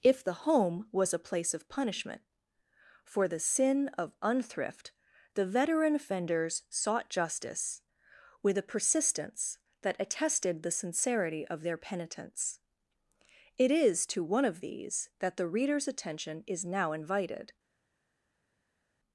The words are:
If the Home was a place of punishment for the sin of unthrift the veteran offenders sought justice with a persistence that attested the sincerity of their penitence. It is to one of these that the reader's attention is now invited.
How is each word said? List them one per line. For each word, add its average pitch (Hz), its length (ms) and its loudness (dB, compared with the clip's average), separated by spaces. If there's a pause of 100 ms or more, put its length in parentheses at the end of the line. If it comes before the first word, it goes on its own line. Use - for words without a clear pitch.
If 262 220 6
the 180 100 -2
Home 196 580 2
was 190 220 2
a 165 140 -4
place 170 260 -2
of - 160 -8
punishment - 520 -4 (800)
for 196 240 2
the 165 120 -2
sin 269 480 2 (100)
of 170 240 -6
unthrift 226 720 -2 (420)
the 202 120 2
veteran 302 500 2
offenders 170 760 -2
sought - 400 -2
justice - 720 -4 (640)
with 196 140 4
a 190 60 0
persistence - 920 -2 (240)
that 190 180 -2
attested 185 600 -2
the 165 100 -4
sincerity 170 760 -2
of 160 140 -8
their 165 160 -2
penitence. - 840 -8 (1000)
It 254 140 6
is 277 360 4
to - 160 -2
one 208 220 2
of 180 140 -2
these - 500 -8 (100)
that 185 180 -2
the 180 100 0
reader's 277 400 0
attention 160 600 -6
is 185 180 -4
now 180 280 0
invited. 170 600 -4 (1600)